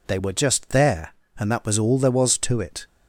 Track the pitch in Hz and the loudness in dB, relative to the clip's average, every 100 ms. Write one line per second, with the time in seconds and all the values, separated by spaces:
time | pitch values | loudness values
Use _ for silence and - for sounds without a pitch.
0 | - 95 95 92 143 - - 131 143 85 | -4 -4 -4 -2 0 -2 0 2 2 0
1 | 80 _ _ - 104 113 113 107 110 131 | -8 _ _ -6 -2 -2 -2 0 2 2
2 | 131 127 123 - - 120 87 - - _ | 2 2 0 0 0 -2 -4 -12 -18 _